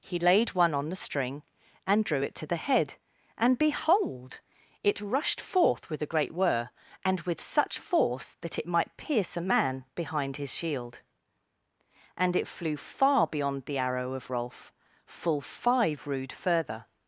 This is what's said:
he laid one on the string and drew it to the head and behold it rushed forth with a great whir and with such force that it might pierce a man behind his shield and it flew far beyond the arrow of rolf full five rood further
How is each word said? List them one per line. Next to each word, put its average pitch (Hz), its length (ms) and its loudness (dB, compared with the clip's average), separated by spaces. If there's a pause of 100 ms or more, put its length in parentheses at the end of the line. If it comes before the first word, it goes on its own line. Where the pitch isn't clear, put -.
he - 180 -6
laid 190 340 4
one 170 200 4
on 147 160 -2
the 180 60 -4
string 139 480 -4 (440)
and 208 160 4
drew 139 200 0
it - 140 -4
to 151 120 -6
the 165 160 -2
head 196 320 2 (420)
and 247 220 2
behold 277 800 0 (420)
it 202 200 0
rushed 202 400 -2
forth 160 480 2
with 151 120 -4
a 151 60 -2
great 151 240 0
whir 139 380 0 (360)
and 185 180 2
with 170 180 -2
such - 400 0
force 135 540 0
that - 220 -6
it - 80 -4
might 170 300 0
pierce - 400 -2
a 180 140 -2
man 135 360 0 (120)
behind 143 400 -4
his 143 180 -4
shield 131 460 -4 (1160)
and 180 200 0
it - 100 0
flew 156 300 -4
far 269 500 2
beyond 139 380 -2
the 139 140 -4
arrow 127 340 -2
of 131 180 -8
rolf 123 420 -6 (320)
full 151 360 -2
five 208 680 0
rood 135 240 -4
further 160 540 -2 (220)